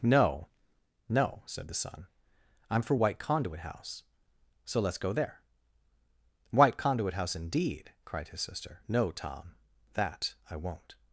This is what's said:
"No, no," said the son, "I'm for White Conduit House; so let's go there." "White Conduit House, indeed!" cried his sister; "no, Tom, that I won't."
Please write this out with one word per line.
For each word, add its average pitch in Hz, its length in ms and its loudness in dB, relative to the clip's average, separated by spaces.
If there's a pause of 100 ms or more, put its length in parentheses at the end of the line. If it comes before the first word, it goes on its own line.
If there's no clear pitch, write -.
"No, 107 460 4 (600)
no," 120 380 0
said - 220 -10
the 80 60 -10
son, - 340 -8 (640)
"I'm 113 120 2
for 139 140 2
White 110 260 4
Conduit 104 420 -2
House; - 440 -12 (600)
so - 160 0
let's 95 180 0
go 95 140 -2
there." - 300 -4 (1080)
"White 127 260 6
Conduit 113 380 0
House, 92 200 -4
indeed!" 85 580 -4 (120)
cried 78 240 -8
his - 120 -12
sister; - 460 -12
"no, 107 240 2
Tom, 73 460 -10 (380)
that - 400 -2 (140)
I 82 80 -8
won't." 85 380 -8 (180)